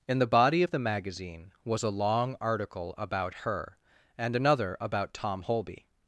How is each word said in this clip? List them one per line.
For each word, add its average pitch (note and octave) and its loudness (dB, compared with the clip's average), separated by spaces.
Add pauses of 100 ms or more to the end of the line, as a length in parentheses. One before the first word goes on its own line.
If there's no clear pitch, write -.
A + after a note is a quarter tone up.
In B2+ 0
the B2+ 4
body B2+ 6
of F3 2
the D3+ -2
magazine F#2 -6 (140)
was A2 0
a A2+ 2
long A2 0
article G2+ -4
about F#2+ -4
her, G2 -4 (400)
and A#2+ -2
another B2 2
about G2+ -2
Tom F#2+ -4
Holby. F#2 -4 (200)